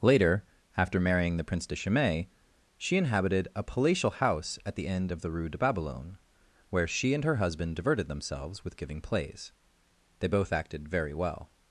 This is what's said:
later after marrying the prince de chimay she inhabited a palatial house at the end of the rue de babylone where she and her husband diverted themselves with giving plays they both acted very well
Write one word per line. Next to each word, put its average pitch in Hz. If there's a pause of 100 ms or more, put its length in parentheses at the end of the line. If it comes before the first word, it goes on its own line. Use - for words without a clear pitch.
later 104 (300)
after 90
marrying 90
the 82
prince -
de -
chimay 98 (480)
she -
inhabited 95
a 104
palatial 143
house 95
at 101
the 80
end 92
of 82
the 87
rue 82
de 73
babylone 82 (540)
where 87
she 127
and 143
her 156
husband 85
diverted 95
themselves 73
with -
giving 76
plays - (680)
they -
both 95
acted 78
very 80
well 80 (180)